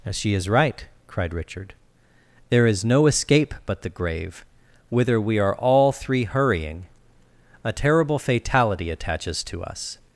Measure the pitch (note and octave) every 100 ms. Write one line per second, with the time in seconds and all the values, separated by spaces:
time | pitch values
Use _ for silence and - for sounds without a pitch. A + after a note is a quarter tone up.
0 | A2 G2 G#2+ G2 F#2 A#2 D3+ - - _
1 | - - F2 E2+ E2 - F#2+ - _ _
2 | _ _ _ _ _ A#2+ A#2 G2 A2+ C3
3 | D3+ - - D3 C#3+ - - G2 F2+ -
4 | F2 E2 F2 - - _ _ _ _ A#2+
5 | B2 A2+ G#2 G#2+ G2 - B2+ C3+ C#3 C3+
6 | - C3 G#2+ C3+ C#3 F2+ D#2 E2 F2+ _
7 | _ _ _ _ _ _ A#2 - C#3+ D#3+
8 | D3+ C#3+ - A#2+ - C3+ A2+ F#2 E2 D#2+
9 | - E2 - E2 - E2+ - - - -
10 | _